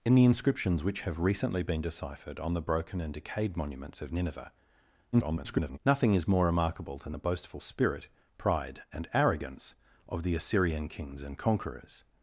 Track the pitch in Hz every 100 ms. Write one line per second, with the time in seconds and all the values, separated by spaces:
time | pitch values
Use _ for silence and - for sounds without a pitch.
0 | 117 127 123 120 - - 95 85 85 98
1 | 98 78 90 101 - 92 87 80 82 -
2 | 71 71 76 69 80 85 80 82 80 92
3 | 80 73 - - 107 87 73 67 69 -
4 | 71 85 87 - - _ _ _ _ _
5 | _ 120 78 80 69 - 78 67 135 139
6 | 117 95 82 92 87 85 82 - 73 69
7 | - 73 - 90 - 73 - - 117 71
8 | - _ _ - 104 80 67 67 - 78
9 | 82 123 147 78 69 - - - _ _
10 | - 87 87 82 - 101 90 78 78 -
11 | 71 69 69 71 113 107 - 64 - -
12 | _ _